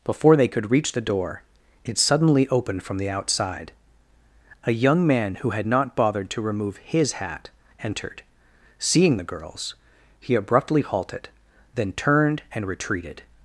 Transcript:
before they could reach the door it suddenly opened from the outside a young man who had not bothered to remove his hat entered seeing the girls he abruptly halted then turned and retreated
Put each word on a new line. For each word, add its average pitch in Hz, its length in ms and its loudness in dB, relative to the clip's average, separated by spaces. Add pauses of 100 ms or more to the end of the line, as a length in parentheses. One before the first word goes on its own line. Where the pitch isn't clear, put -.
before 151 320 6
they 135 120 4
could 104 240 -4
reach 147 220 2
the 123 80 -2
door 95 420 -4 (420)
it 113 120 -6
suddenly 143 520 4
opened 113 340 -2
from 101 140 -8
the 98 120 -4
outside 95 640 -4 (920)
a 123 60 2
young 135 360 2
man 113 280 0
who 117 160 -4
had 104 160 -4
not 127 300 0
bothered 107 360 0
to 120 100 -6
remove 104 360 -4
his - 360 -2
hat - 360 -10 (320)
entered - 420 -8 (560)
seeing 156 380 4
the 90 80 -6
girls - 520 -12 (440)
he 123 160 0
abruptly 127 460 2
halted - 480 -6 (460)
then 101 160 -2
turned 147 500 2 (120)
and 104 120 -4
retreated 87 580 -6 (200)